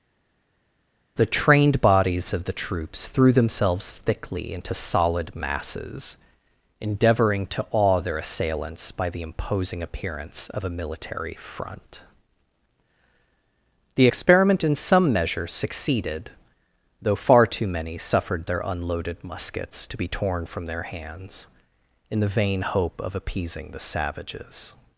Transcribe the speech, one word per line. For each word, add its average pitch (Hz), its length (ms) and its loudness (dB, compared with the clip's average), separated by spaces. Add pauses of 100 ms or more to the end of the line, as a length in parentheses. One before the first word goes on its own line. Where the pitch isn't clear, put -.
(1160)
The 117 80 6
trained 143 560 4
bodies 95 500 4
of 90 120 -2
the - 100 -4
troops - 540 -6
threw 131 260 6
themselves 110 720 2
thickly 82 480 -4
into 90 220 -6
solid 85 600 2
masses, - 800 -4 (640)
endeavoring 107 680 2
to - 240 -4
awe 98 300 4
their 85 180 -4
assailants 80 720 -2
by 90 180 -4
the 87 140 -8
imposing 90 580 -4
appearance 80 680 -8
of - 140 -6
a 95 60 -4
military 82 680 -6
front. - 640 -12 (1900)
The 131 120 8
experiment 185 600 6
in 151 100 2
some 180 380 4
measure 87 340 0
succeeded, 92 840 0 (680)
though 104 140 0
far 120 320 8
too - 220 -2
many 82 280 -4
suffered 87 500 0
their 90 180 -4
unloaded 87 580 -4
muskets - 640 -2
to - 100 -10
be 90 120 -4
torn 87 380 -4
from 87 200 -10
their 82 160 -6
hands, 85 640 -10 (640)
in 113 80 -2
the 101 160 0
vain 98 280 0
hope - 380 -4
of 95 140 -8
appeasing 85 560 -6
the 76 100 -12
savages. - 960 -6 (240)